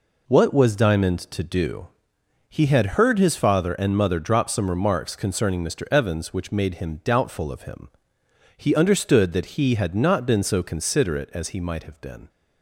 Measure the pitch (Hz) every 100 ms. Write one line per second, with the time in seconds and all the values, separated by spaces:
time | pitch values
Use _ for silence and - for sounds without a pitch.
0 | _ _ _ 131 - 139 123 101 110 104
1 | 95 87 - - 82 92 76 50 - _
2 | _ _ _ _ _ - 147 143 101 -
3 | 247 214 185 - 110 98 87 - 98 101
4 | 101 87 78 117 - - 95 90 104 87
5 | - - 104 - 104 90 82 - - 147
6 | 107 80 80 92 - 104 98 87 85 78
7 | - 120 - - 76 64 - - - _
8 | _ _ _ _ _ _ 143 151 180 196
9 | - 127 92 90 - - 135 110 90 98
10 | 151 196 123 107 95 95 87 82 - 151
11 | 127 73 69 87 80 98 87 80 - 76
12 | 69 58 58 _ _ _